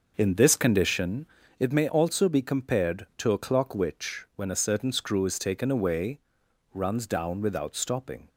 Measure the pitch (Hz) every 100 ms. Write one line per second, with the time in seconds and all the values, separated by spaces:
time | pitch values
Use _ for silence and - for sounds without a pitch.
0 | _ - 101 92 147 - 127 98 87 -
1 | 90 117 160 _ _ _ 127 147 151 160
2 | 165 - 190 143 123 135 127 113 87 90
3 | 98 - 120 101 - 131 131 104 85 -
4 | - - - - 95 90 - 104 131 123
5 | - 101 95 - 98 95 127 135 95 82
6 | 101 147 _ _ _ _ _ 95 95 113
7 | 113 92 85 92 104 85 73 - - 127
8 | - 60 -